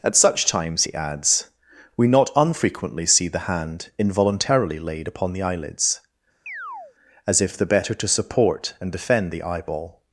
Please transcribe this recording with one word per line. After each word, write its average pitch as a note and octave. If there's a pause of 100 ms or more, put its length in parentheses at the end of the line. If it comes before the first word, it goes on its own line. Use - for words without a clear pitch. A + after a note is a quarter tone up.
At G#2+
such -
times, E2
he -
adds, D2 (460)
we A#2+
not B2+
unfrequently G2
see F2+
the F2
hand E2
involuntarily G2+
laid D#2+
upon F2+
the F#2+
eyelids, - (1300)
as G2+
if F#2+
the G2+
better G2+
to G#2+
support -
and F#2
defend F#2+
the E2
eyeball. E2 (100)